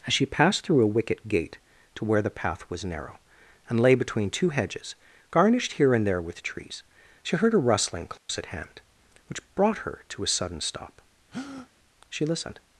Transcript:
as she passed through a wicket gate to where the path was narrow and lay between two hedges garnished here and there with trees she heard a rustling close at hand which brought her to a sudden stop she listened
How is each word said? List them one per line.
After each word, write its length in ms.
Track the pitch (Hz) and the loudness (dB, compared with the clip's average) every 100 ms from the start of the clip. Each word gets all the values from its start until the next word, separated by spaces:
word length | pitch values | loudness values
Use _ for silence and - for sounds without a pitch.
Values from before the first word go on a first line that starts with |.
| - | -2
as 60 | |
she 120 | - | 0
passed 400 | 135 - 160 - | 0 4 4 4
through 160 | - 147 | 2 4
a 120 | 107 | 4
wicket 340 | 110 - - 110 | 2 0 -6 -2
gate 320 | 98 78 - _ _ _ | -2 -2 -14 _ _ _
to 100 | - | -8
where 160 | 107 107 | 0 0
the 100 | 101 | 0
path 340 | - 92 87 - | -4 -6 -6 -10
was 160 | 87 | -8
narrow 340 | 92 80 65 - _ _ - _ - | -6 -8 -10 -16 _ _ -20 _ -4
and 100 | 117 | 4
lay 160 | 127 | 6
between 340 | 131 123 117 101 | 4 2 -2 -2
two 200 | - 180 | 0 -2
hedges 460 | 143 98 - - - _ _ _ | 0 -4 -8 -14 -18 _ _ _
garnished 420 | 165 202 240 - | 2 4 2 -2
here 200 | - 139 | 2 4
and 140 | 120 101 | 4 2
there 140 | 90 | 0
with 200 | 85 - | -4 -10
trees 420 | - - - - _ _ _ _ | -12 -12 -14 -18 _ _ _ _
she 140 | - 165 | -4 2
heard 160 | 226 | 4
a 120 | 220 | 4
rustling 420 | 120 104 - 90 85 | 4 4 2 -4 -10
close 320 | - - - | -14 -10 -10
at 80 | - | -8
hand 340 | 82 - - _ _ _ _ _ | -10 -10 -18 _ _ _ _ _
which 160 | - _ | -12 _
brought 240 | - 202 214 | 0 2 2
her 260 | - - - | -8 -10 -14
to 140 | - | -8
a 40 | 98 | -4
sudden 340 | - 90 82 | -2 -4 -6
stop 400 | - - - _ _ _ _ - 277 269 247 _ _ _ _ | -8 -8 -16 _ _ _ _ -14 -12 -16 -18 _ _ _ _
she 160 | - | -4
listened 360 | 151 165 - 107 _ | -2 -2 -6 -14 _